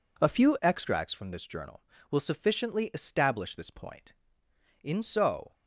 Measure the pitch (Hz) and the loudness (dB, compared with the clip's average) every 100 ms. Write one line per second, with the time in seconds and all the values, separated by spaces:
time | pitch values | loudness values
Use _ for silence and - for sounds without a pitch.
0 | _ _ 156 - 269 294 170 185 - 85 | _ _ 2 6 4 6 2 0 -2 -2
1 | 80 - 95 87 - 82 73 - _ - | -2 -8 -8 -10 -8 -10 -10 -16 _ -20
2 | _ 143 - 156 208 214 240 214 220 - | _ -2 0 0 0 0 -2 -4 -4 -4
3 | - - 139 - 87 - 80 - - - | -2 2 2 0 -8 -10 -12 -12 -16 -16
4 | - _ _ _ _ _ _ _ 139 185 | -20 _ _ _ _ _ _ _ -6 -4
5 | 220 214 175 76 - _ | -2 2 2 0 -12 _